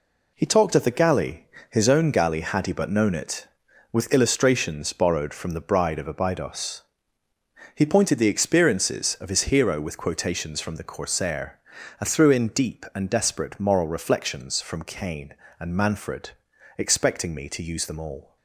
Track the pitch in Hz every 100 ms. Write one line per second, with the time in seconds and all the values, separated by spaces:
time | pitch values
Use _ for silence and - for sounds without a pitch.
0 | _ _ _ _ 165 220 202 156 - -
1 | 165 127 67 85 _ - - 113 107 143
2 | 160 110 82 80 80 98 92 80 78 101
3 | 107 82 - - - _ _ _ _ 117
4 | - 139 117 - 131 127 - 73 73 -
5 | 90 80 73 - 90 80 - 98 85 76
6 | 73 76 92 87 69 - - - _ _
7 | _ _ _ _ _ _ - - 147 196
8 | 202 127 110 98 - 165 165 95 - -
9 | - - 87 95 - 139 110 76 76 -
10 | - 82 92 87 80 73 - 78 76 -
11 | - - 92 71 - - _ - - -
12 | 104 - 151 127 113 - 123 - - 98
13 | 95 113 - - 73 - 101 95 80 82
14 | - 127 - 69 65 - - 82 - -
15 | 98 78 69 - - _ 85 90 104 104
16 | - 65 - - _ _ - - - -
17 | 135 - 90 73 71 - 85 82 - 80
18 | 80 67 - _